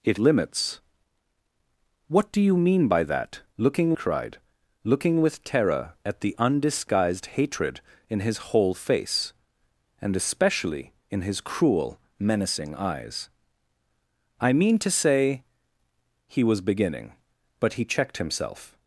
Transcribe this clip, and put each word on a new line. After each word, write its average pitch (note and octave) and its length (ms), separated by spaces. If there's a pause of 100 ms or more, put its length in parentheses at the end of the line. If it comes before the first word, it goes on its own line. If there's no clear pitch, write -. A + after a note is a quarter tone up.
"It G2+ 160
limits." A#2 640 (1300)
"What D#3+ 240
do G#3 80
you G3 160
mean F3 320
by E2+ 160
that?" C#2+ 380 (160)
looking D#3+ 380
cried, C#2 420 (480)
looking D#3+ 380
with D#3 200
terror E2 520 (100)
at G#2 160
the G2+ 160
undisguised A#2 1040
hatred D2+ 400 (300)
in G#2+ 100
his A2 320
whole G2 220
face, - 580 (680)
and G2+ 160
especially F2 760 (160)
in G2+ 140
his F#2+ 180
cruel, F2+ 580 (200)
menacing G2 560
eyes. C#2+ 560 (1080)
"I B2 140
mean G#3 280
to G3+ 100
say..." C3+ 540 (800)
he - 180
was A2 160
beginning, F#2 540 (460)
but A2+ 140
he A#2+ 100
checked - 340
himself. - 560 (120)